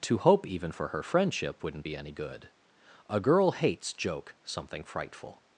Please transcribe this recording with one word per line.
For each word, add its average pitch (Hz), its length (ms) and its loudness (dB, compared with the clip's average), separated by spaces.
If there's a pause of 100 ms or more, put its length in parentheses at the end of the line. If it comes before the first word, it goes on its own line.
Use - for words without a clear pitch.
To 117 160 2
hope 196 300 6
even 85 240 -4
for 73 180 -6
her 78 140 -4
friendship 170 600 0
wouldn't 76 220 -6
be 76 140 -6
any 71 160 -10
good. 71 360 -10 (600)
A 107 120 0
girl 170 320 6
hates - 400 0
joke - 500 -6
something 76 400 -8
frightful." - 600 -10 (140)